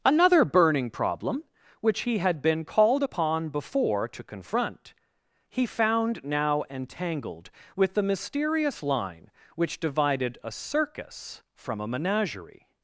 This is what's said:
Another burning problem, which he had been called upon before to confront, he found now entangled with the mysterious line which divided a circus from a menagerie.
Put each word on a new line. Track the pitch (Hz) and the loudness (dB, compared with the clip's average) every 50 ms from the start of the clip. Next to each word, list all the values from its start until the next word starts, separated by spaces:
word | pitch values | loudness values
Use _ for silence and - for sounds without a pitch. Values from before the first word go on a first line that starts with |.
| _ | _
Another | 269 294 311 349 370 359 330 240 | 4 4 6 6 6 8 6 4
burning | 147 - 180 170 160 151 139 127 117 | 6 6 6 6 6 4 2 -2 -4
problem, | - - 120 95 87 - - 123 196 294 - _ _ _ _ _ _ _ | -2 0 0 0 0 0 -2 -4 -4 -4 -8 _ _ _ _ _ _ _
which | - 220 202 - | 0 0 0 0
he | - 240 233 | -2 -2 -2
had | 196 170 185 170 147 | 0 0 0 0 2
been | 131 160 160 160 160 | 2 0 0 0 -4
called | - - - 214 220 262 285 | 0 4 4 6 6 4 2
upon | - - - - 160 156 160 160 165 156 | 0 -4 -2 -2 0 0 0 0 -2 -4
before | 139 151 - - - 277 254 135 104 101 107 | -4 -6 -6 -2 -2 0 0 2 0 0 -2
to | 120 - - 117 | -4 -6 -14 -14
confront, | - 110 98 92 - - 240 233 127 90 - _ - _ _ _ _ _ _ _ _ _ _ _ _ | -12 -12 -12 -8 -2 -2 -2 -2 -2 -6 -12 _ -20 _ _ _ _ _ _ _ _ _ _ _ _
he | - 254 254 | -2 -2 -2
found | - - - 226 220 226 226 226 226 233 - - | -2 0 0 2 2 2 0 0 -2 -4 -6 -4
now | 143 147 147 151 151 147 147 - - | -4 -2 0 0 0 0 0 -2 -4
entangled | 139 131 131 - - - 180 175 165 147 113 101 85 80 87 - _ - - - _ | -6 -8 -8 -8 -8 -6 -4 -4 -4 -4 -6 -6 -10 -10 -16 -20 _ -20 -20 -14 _
with | 190 196 185 _ | 0 0 0 _
the | 214 | -2
mysterious | 196 196 196 190 - - - 285 302 311 320 311 302 294 - - | 0 0 -2 -4 -4 -8 -4 -4 -2 -2 -2 -2 -2 -2 -4 -4
line | - 139 135 123 101 92 85 82 87 101 _ _ _ _ _ | -2 0 0 0 0 -4 -8 -12 -20 -20 _ _ _ _ _
which | - 170 156 - - | -4 -4 -4 -4 -4
divided | - 156 135 156 147 143 139 127 131 123 123 - - | -6 -2 0 0 2 2 2 0 -2 -4 -4 -8 -12
a | 113 | -12
circus | - - - - - 302 302 - _ - - - - - - - - - _ _ _ | -12 -10 -10 -4 -2 -2 -2 -2 _ -14 -14 -14 -16 -18 -16 -18 -18 -20 _ _ _
from | _ - - 113 104 | _ -8 -8 -6 -6
a | 107 | -4
menagerie. | 110 123 131 160 185 202 214 214 156 110 98 85 78 - - _ _ _ _ | -6 -4 -4 -2 -2 0 0 -2 -4 -6 -10 -14 -16 -20 -20 _ _ _ _